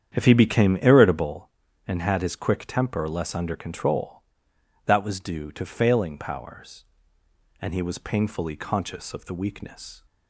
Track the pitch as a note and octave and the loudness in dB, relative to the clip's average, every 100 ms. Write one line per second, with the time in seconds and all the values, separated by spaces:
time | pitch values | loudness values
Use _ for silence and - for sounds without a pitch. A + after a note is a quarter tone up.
0 | _ - - A#2+ A2+ - G2+ F#2 B2+ C3+ | _ 0 4 6 6 4 2 4 6 8
1 | G2+ D#2+ D2 D#2+ - _ _ _ - F2+ | 8 4 -4 -8 -16 _ _ _ -8 -4
2 | F2+ F#2+ F2 - - G#2 - - B2+ - | -2 -2 -2 -4 -2 -2 -2 -4 -2 -4
3 | D#2 E2 F2 F2 E2+ E2 E2+ - - - | -4 -4 -6 -6 -6 -6 -10 -4 -2 -2
4 | - - _ _ _ _ _ _ - G#2 | -6 -18 _ _ _ _ _ _ 2 2
5 | G2+ F#2+ F#2 E2 D2+ - - - A#2 A#2+ | 2 -8 -6 -8 -8 -10 -12 0 2 2
6 | F2 D2 - C#2 A#1+ - - - _ _ | 0 -8 -10 -10 -12 -18 -20 -20 _ _
7 | _ _ _ _ _ _ G2+ F#2 F2 F2 | _ _ _ _ _ _ -6 -4 -4 -8
8 | - G#2+ G#2+ - E2 D2+ - G2+ F2+ - | -4 -2 -2 -4 -8 -8 -4 -4 -4 -12
9 | - - - F2 G2+ - - - - - | -14 -14 -10 -6 -6 -8 -16 -16 -20 -20
10 | _ _ | _ _